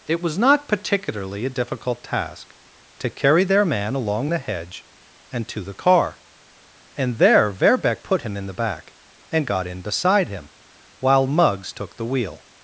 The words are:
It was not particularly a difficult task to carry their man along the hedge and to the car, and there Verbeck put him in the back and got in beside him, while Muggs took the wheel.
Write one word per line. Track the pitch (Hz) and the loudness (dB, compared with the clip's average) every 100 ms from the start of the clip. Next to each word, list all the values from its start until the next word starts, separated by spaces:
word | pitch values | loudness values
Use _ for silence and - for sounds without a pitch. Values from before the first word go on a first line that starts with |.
| - | -4
It | 165 | -2
was | 170 156 | -2 2
not | 247 285 - | 4 2 2
particularly | 196 - 196 - 110 95 101 | -4 0 -2 -2 -6 -4 -4
a | 127 | -4
difficult | 131 123 123 - 120 | -2 -4 -2 -4 -4
task | - 117 80 78 - - - - - - | -4 -4 -4 -10 -20 -20 -20 -20 -20 -8
to | 120 | -8
carry | - 139 165 | 0 4 4
their | 185 196 | 4 2
man | 196 110 101 | 2 0 -2
along | 135 110 104 143 | -2 -2 -2 -2
the | 165 | -4
hedge | - 90 87 - - - - - - | -4 -6 -8 -14 -18 -20 -20 -20 -10
and | 123 110 | -8 -6
to | 107 | -6
the | 92 | -8
car, | 98 175 180 87 - _ _ _ _ - - - - | -2 4 4 2 -6 _ _ _ _ -20 -20 -16 -4
and | 127 113 | -4 4
there | 190 220 107 | 6 6 4
Verbeck | 95 170 247 131 113 | 2 2 4 0 -2
put | - 185 | -2 -2
him | 113 101 | -2 -6
in | 98 | -6
the | |
back | 95 113 85 - - - - - | -4 -4 -4 -12 -20 -20 -20 -4
and | 160 139 | -2 0
got | 98 90 | -2 -2
in | 90 | -6
beside | 95 - 180 202 143 | -6 -2 0 0 0
him, | 98 71 _ - - - _ | -6 -12 _ -20 -20 -20 _
while | 131 135 135 | 2 4 4
Muggs | 156 147 98 92 | 4 4 2 -8
took | - 101 - | -10 -12 -8
the | 117 | -2
wheel. | 131 95 76 - - | -2 -2 -8 -20 -20